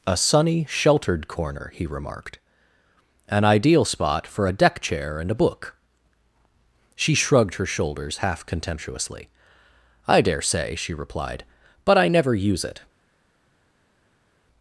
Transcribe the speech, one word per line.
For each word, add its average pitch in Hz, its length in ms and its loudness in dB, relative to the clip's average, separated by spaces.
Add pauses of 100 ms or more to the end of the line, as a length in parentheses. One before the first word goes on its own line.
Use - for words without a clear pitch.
"A 92 100 0
sunny, 165 500 2
sheltered 123 600 2
corner," 71 480 -8
he 87 100 -6
remarked. 69 540 -10 (880)
"An 104 180 2
ideal 107 400 6
spot 78 400 -2
for 98 220 -2
a 92 80 0
deck - 260 2
chair 76 400 -6
and 87 100 -6
a 110 60 -2
book." - 400 -2 (1200)
She 156 200 0
shrugged 117 400 2
her 95 100 -4
shoulders 73 520 -6
half 90 280 -4
contemptuously. - 840 -8 (800)
"I - 140 6
dare 85 200 0
say," 80 360 -4
she - 160 -8
replied, 71 500 -8 (400)
"but 196 140 4
I 185 100 4
never 165 260 4
use 98 300 0
it." - 200 -10 (1800)